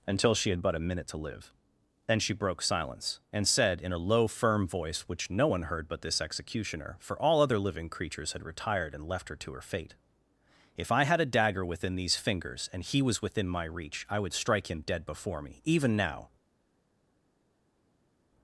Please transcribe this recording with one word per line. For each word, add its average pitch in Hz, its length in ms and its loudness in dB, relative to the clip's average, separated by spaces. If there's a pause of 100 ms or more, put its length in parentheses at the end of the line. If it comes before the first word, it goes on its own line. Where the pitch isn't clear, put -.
'Until 101 280 6
she - 140 0
had 87 120 2
but 90 140 2
a 80 40 -2
minute 85 280 -2
to 82 100 -8
live. 69 360 -8 (540)
Then 110 120 4
she - 140 0
broke 98 280 -2
silence, 76 580 -2 (120)
and 104 160 0
said, 95 320 4
in 90 140 -2
a 87 60 0
low 110 280 4
firm 107 400 2
voice 82 340 -4
which - 280 -6
no 113 180 2
one 92 180 2
heard 80 240 -4
but 82 140 -6
this 80 200 -2
executioner, - 760 -6
for - 220 -8
all 151 220 6
other 123 160 6
living 82 320 0
creatures 78 420 -6
had 78 100 -8
retired 82 520 -4
and 76 140 -10
left 90 200 -4
her 76 80 -10
to - 160 -10
her 65 100 -12
fate, - 340 -6 (800)
"If - 140 -2
I 131 120 6
had 165 160 4
a 160 60 4
dagger 107 400 4
within 92 300 -2
these 90 200 0
fingers 85 560 -4
and 92 100 -6
he 139 200 2
was 123 200 2
within 98 280 0
my 85 160 -2
reach, 80 420 -8
I 104 120 0
would 95 120 -2
strike - 380 0
him 82 100 -4
dead 85 240 -2
before 78 380 -6
me, 69 240 -14
even 139 320 4
now!" 71 320 -2 (2250)